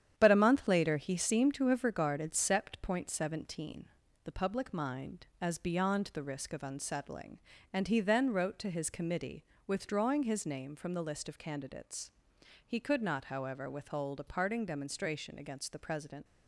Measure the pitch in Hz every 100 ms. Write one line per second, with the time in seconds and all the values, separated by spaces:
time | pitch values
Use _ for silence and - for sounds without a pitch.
0 | _ _ 214 202 214 277 - 175 160 151
1 | - 180 - 220 269 - 262 254 247 185
2 | 151 143 156 - - 196 - - - 180
3 | - - 156 160 - - 151 - - -
4 | _ _ - - 185 233 262 175 143 127
5 | 135 180 - _ 175 160 180 170 190 202
6 | 196 - 143 135 - 151 135 139 - 143
7 | - - - - - - - 190 190 226
8 | 196 226 269 190 185 - 208 170 156 -
9 | 165 170 135 151 _ _ - 190 - 208
10 | 233 294 240 214 156 135 135 151 175 180
11 | 156 147 - - 165 147 135 - - -
12 | - _ _ _ - - _ 233 - 285
13 | 208 139 - 135 131 131 135 139 - 151
14 | 139 139 147 - 190 233 202 143 143 -
15 | 160 151 - - 147 139 - 156 - 156
16 | 139 143 - _